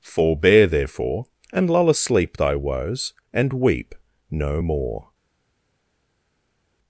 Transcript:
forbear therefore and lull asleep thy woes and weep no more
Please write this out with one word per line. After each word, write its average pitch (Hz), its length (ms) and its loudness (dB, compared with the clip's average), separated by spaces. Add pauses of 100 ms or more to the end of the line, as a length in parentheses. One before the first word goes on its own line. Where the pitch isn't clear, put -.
forbear 85 640 4
therefore 73 580 -4 (280)
and 185 160 0
lull 170 200 2
asleep - 500 0
thy 71 180 0
woes 69 580 -6 (200)
and 123 200 -2
weep 123 420 0 (360)
no 76 320 -2
more 69 480 -4 (1800)